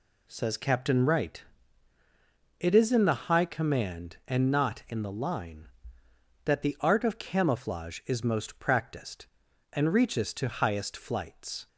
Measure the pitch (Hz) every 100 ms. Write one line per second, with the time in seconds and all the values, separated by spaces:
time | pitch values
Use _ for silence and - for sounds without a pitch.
0 | _ _ _ - 117 107 135 123 127 127
1 | 127 160 87 - - _ _ _ _ _
2 | _ _ _ _ _ _ 175 202 226 240
3 | 196 127 - 170 175 - 156 135 98 85
4 | 87 - - 127 131 143 127 - - 113
5 | 104 101 147 147 85 78 78 - - -
6 | _ _ _ _ - 143 143 - 151 208
7 | 233 - - 190 175 120 - 87 82 -
8 | - 123 120 110 - - - 123 - -
9 | - - - _ _ _ _ - 151 208
10 | 254 - 104 - 127 - 117 101 98 -
11 | - 113 78 - - - -